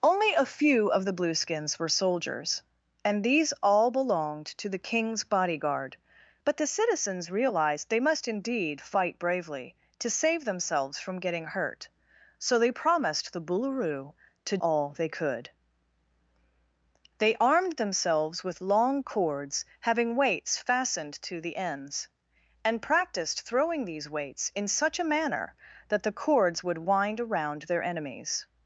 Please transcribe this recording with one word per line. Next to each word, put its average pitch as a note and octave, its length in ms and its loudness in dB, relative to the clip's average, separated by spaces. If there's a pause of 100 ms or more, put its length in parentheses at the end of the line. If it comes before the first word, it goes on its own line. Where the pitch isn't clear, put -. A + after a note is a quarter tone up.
Only G4 300 6
a C4+ 140 4
few B3 440 4
of F#3+ 140 2
the G3 80 0
Blueskins D#3+ 640 -2
were E3 100 -2
soldiers, E3+ 760 -2 (420)
and G#3 180 0
these D4 380 2
all G#3 300 4
belonged D#3+ 560 0 (100)
to - 100 -8
the F#3+ 120 -4
King's A3+ 440 -2
bodyguard, D3 720 0 (480)
but D4 140 0
the D#4 80 2
citizens A3 640 -2
realized F3+ 600 0
they A3 100 2
must D4 280 0
indeed G#3 540 -4
fight F#3 380 -2
bravely D#3+ 560 -4 (240)
to A#3+ 100 -2
save D#4+ 340 0
themselves E3 560 -2
from F#3 200 -6
getting E3+ 260 -4
hurt, D#3 420 -4 (520)
so - 180 2
they A#3+ 140 4
promised C4 600 0
the F3 100 -6
Boolooroo F3+ 760 -2 (300)
to G3+ 120 -2
all D#3 340 2
they D#3+ 180 -2
could. C#3 420 -4 (1700)
They A3 220 4
armed D#4+ 360 4
themselves E3+ 680 0
with F#3 180 -4
long A#3 400 2
cords C#3+ 640 -2 (160)
having A#3 340 0
weights B3 440 0
fastened A#3+ 640 -2
to E3+ 180 -8
the E3 160 -6
ends, C#3+ 520 -6 (560)
and A3+ 160 2
practiced D4+ 640 0
throwing C#4+ 440 0
these D#3 220 -8
weights D3 460 -6
in G#3 140 -2
such - 320 0
a E4 100 0
manner C#4+ 460 0 (320)
that G#3 160 0
the G#3+ 80 0
cords G#3 500 2
would F3 160 -2
wind G3 420 0
around D#3 420 -2
their E3+ 200 0
enemies. D3+ 640 -6 (200)